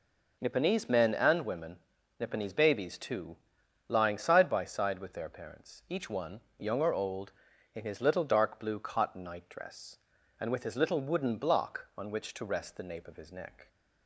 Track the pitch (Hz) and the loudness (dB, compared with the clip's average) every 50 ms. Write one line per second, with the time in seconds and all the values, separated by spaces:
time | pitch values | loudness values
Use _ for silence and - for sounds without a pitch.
0 | _ _ _ _ _ _ _ _ 127 120 - 127 139 175 220 220 - - 123 117 | _ _ _ _ _ _ _ _ -6 -2 0 2 2 2 2 2 0 4 6 6
1 | 117 110 107 - 120 143 165 175 135 107 92 85 82 82 85 - _ _ _ _ | 6 6 4 4 4 4 4 4 0 -4 -4 -6 -8 -12 -12 -16 _ _ _ _
2 | _ _ _ _ 117 113 - 110 104 98 92 - 151 160 139 107 95 87 - - | _ _ _ _ -6 -4 -2 -4 -4 -2 2 6 6 6 6 4 -2 -8 -8 -12
3 | - - 135 101 82 82 82 _ _ _ _ _ _ _ _ _ _ - 117 110 | -8 -6 -6 -6 -6 -10 -14 _ _ _ _ _ _ _ _ _ _ 0 2 4
4 | 110 107 104 101 - - 165 185 185 147 120 98 90 - - - 101 98 98 90 | 4 4 2 0 2 6 8 8 8 6 2 -2 -2 -4 -2 -2 0 0 0 -4
5 | 98 87 - 92 82 78 - - 85 76 - - - - - - _ _ 175 190 | -8 -10 -8 -8 -8 -8 -10 -14 -14 -14 -16 -18 -20 -20 -20 -20 _ _ -8 -8
6 | - - 107 95 85 80 92 117 _ _ _ _ 101 104 113 135 156 170 95 92 | -6 -4 -4 -6 -4 -6 -10 -14 _ _ _ _ -2 -2 0 2 2 2 2 0
7 | 101 98 95 95 98 - _ _ _ _ _ _ _ _ _ 113 104 107 101 - | -2 -2 -2 -6 -8 -10 _ _ _ _ _ _ _ _ _ -8 -6 -6 -6 2
8 | 117 143 156 185 160 135 110 107 110 - - - 110 107 107 101 - - - 113 | 2 4 4 4 2 4 6 6 6 4 0 -6 -4 -4 -4 -4 -6 -4 0 0
9 | 107 - - 92 90 87 87 87 87 _ - - - - - - - - - _ | 0 0 -2 -10 -10 -10 -10 -12 -14 _ -14 -14 -14 -14 -14 -16 -18 -18 -20 _
10 | _ _ _ _ _ _ _ _ 110 113 127 123 - 117 98 120 156 - 185 151 | _ _ _ _ _ _ _ _ -4 -2 -2 -2 -4 -6 0 0 0 2 0 -2
11 | 135 139 165 165 139 123 110 104 135 156 165 104 - - - - - _ _ - | -2 -2 -2 0 0 0 -2 0 2 2 2 2 2 -2 -10 -14 -14 _ _ -10
12 | 98 104 104 107 - - - - 117 98 98 87 - - _ - 92 90 85 85 | -8 -6 -6 -6 -6 -8 -10 -10 -4 -2 -2 -4 -4 -8 _ -12 -10 -10 -10 -10
13 | - 82 80 - 80 82 90 92 87 - _ _ - _ _ _ _ _ _ _ | -12 -14 -14 -14 -16 -14 -12 -12 -12 -14 _ _ -20 _ _ _ _ _ _ _
14 | _ | _